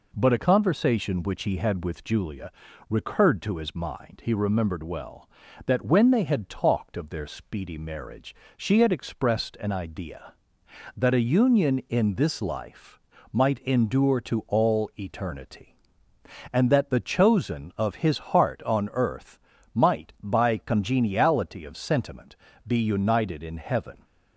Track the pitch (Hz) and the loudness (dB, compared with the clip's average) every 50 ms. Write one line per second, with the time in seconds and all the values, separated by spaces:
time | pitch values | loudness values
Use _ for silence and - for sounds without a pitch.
0 | _ _ - 107 101 127 123 113 - - 185 214 208 202 147 - - 139 120 107 | _ _ -4 0 2 2 2 2 4 4 4 4 4 0 -2 0 0 0 0 0
1 | - - 92 90 82 98 92 - - 101 95 82 95 110 101 90 85 87 85 - | 0 -2 -2 -2 -2 -2 -4 -2 -2 -4 -2 0 0 -2 -2 0 -2 -4 -6 -6
2 | - - 113 107 92 78 73 65 - - _ - - - - - - _ 107 110 | -4 -2 -2 0 0 -2 -6 -10 -12 -16 _ -20 -20 -20 -20 -20 -8 _ -4 -2
3 | - - - - 208 175 117 85 - 107 95 80 78 78 - 85 85 80 67 - | -2 -2 2 4 4 4 4 2 -2 -4 -4 -4 -6 -8 -6 -6 -6 -6 -6 -10
4 | - - - - - 117 113 101 104 101 104 113 113 101 92 82 80 82 87 76 | -14 -20 -20 -8 -2 -2 0 2 2 2 2 2 2 0 -2 -4 -6 -6 -6 -6
5 | 65 55 - - - _ _ - - - - - - - 127 123 - 107 147 196 | -6 -10 -14 -18 -20 _ _ -20 -20 -20 -20 -10 -2 -2 -2 0 2 2 4 6
6 | 233 254 262 233 175 123 151 117 98 _ - - - 160 107 - - _ - 87 | 6 6 4 2 0 0 -2 -4 -4 _ -8 0 2 2 2 2 -4 _ -12 -12
7 | 80 76 92 80 73 - - - - _ - 104 95 85 80 76 80 80 78 76 | -10 -8 -8 -8 -8 -8 -12 -18 -12 _ -6 -6 -6 -6 -8 -8 -8 -8 -8 -10
8 | 65 55 57 - - - - - - - _ _ - - 202 220 233 226 190 139 | -10 -12 -14 -16 -18 -20 -20 -20 -20 -20 _ _ 0 2 4 4 4 4 2 -2
9 | - - - _ - 120 117 110 - - - - - 101 101 92 87 82 80 - | -6 -16 -6 _ 0 0 2 0 -4 -10 -10 -8 -6 -4 -4 -4 -6 -8 -8 -10
10 | 87 73 - - - - _ _ _ _ _ _ _ _ - - - - - 110 | -10 -10 -12 -16 -18 -20 _ _ _ _ _ _ _ _ -20 -20 -20 -16 -6 0
11 | 127 123 127 123 117 120 143 196 240 262 247 214 170 143 131 131 - _ 117 120 | 0 2 2 2 2 2 4 4 4 6 4 4 4 4 2 0 -2 _ 0 2
12 | 110 104 95 85 143 160 - - 110 87 71 65 60 58 - - - - - _ | 2 2 2 2 0 0 0 -4 -4 -4 -4 -6 -8 -12 -18 -20 -20 -20 -20 _
13 | _ _ _ - - - - 110 131 139 139 - - 135 135 123 113 107 127 135 | _ _ _ -20 -20 -6 0 2 2 2 2 -2 -2 0 2 2 2 2 2 2
14 | 139 139 135 123 - - 113 110 - - 101 110 110 113 110 107 107 - _ - | 2 2 2 0 -2 -2 -4 -4 -2 0 0 2 2 2 2 0 -2 -4 _ -10
15 | 98 90 - - 101 90 73 69 65 _ - - - _ _ _ _ _ _ _ | -10 -10 -8 -8 -8 -6 -6 -8 -12 _ -18 -20 -20 _ _ _ _ _ _ _
16 | _ _ _ _ _ - - - - - - 127 127 123 143 139 139 _ - 120 | _ _ _ _ _ -20 -20 -20 -16 -2 0 2 4 6 4 4 4 _ -2 -2
17 | - - - - 185 220 233 190 - - 82 71 71 87 _ - 110 104 - - | -2 -2 2 4 4 4 4 2 0 -4 -8 -8 -10 -12 _ -4 -4 -4 -2 0
18 | - 160 143 - - - - 180 120 - - - - 123 113 104 101 101 - 123 | 0 0 0 0 -6 0 2 2 2 2 -2 -8 -4 -2 0 0 -2 -2 -2 -2
19 | 127 90 65 65 - - - _ _ _ _ _ _ _ _ 110 143 180 170 80 | -2 -2 -4 -10 -14 -20 -20 _ _ _ _ _ _ _ _ 2 2 4 2 -2
20 | 78 - - _ - 101 101 110 120 120 113 104 _ - 120 107 98 101 131 131 | -8 -18 -20 _ -6 0 2 2 4 2 0 -2 _ 0 0 0 2 0 0 0
21 | 120 104 92 104 131 165 156 123 92 - - 95 78 73 80 - - - 156 131 | 0 0 2 2 2 2 2 0 -2 -4 -8 -14 -14 -12 -14 -14 -4 -2 -2 -2
22 | - - - 62 - - - _ - - _ _ _ 107 120 117 113 107 104 98 | -2 -4 -14 -16 -18 -20 -20 _ -20 -20 _ _ _ -2 0 0 2 2 0 0
23 | 98 107 113 117 113 92 82 73 82 80 82 80 - - 131 113 - - - - | 2 2 2 2 0 -2 -6 -8 -8 -10 -10 -10 -6 -2 -2 -2 -2 -6 -18 -20
24 | _ _ _ _ _ _ _ | _ _ _ _ _ _ _